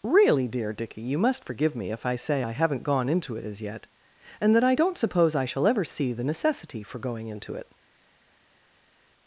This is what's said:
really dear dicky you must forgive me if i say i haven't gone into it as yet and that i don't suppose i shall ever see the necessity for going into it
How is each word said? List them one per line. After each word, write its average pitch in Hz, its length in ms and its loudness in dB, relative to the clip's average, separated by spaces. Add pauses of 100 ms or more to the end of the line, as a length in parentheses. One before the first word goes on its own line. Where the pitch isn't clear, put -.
really 233 440 4
dear 110 260 -2
dicky 110 280 -6
you 131 160 -2
must 240 260 0
forgive 127 320 -2
me 101 160 -2
if 113 140 -6
i 127 100 0
say 135 280 -2
i 117 120 -4
haven't 147 300 0
gone 135 260 0
into 160 280 -2
it 113 80 -8
as 104 160 -8
yet 107 260 -8 (540)
and 214 140 4
that 233 80 6
i 254 120 4
don't 330 260 2
suppose 170 360 2
i 131 120 0
shall 143 200 0
ever 220 180 2
see 127 280 -2
the 117 120 -4
necessity 147 580 -2
for - 160 -10
going 113 300 -6
into 104 260 -8
it - 160 -10 (1600)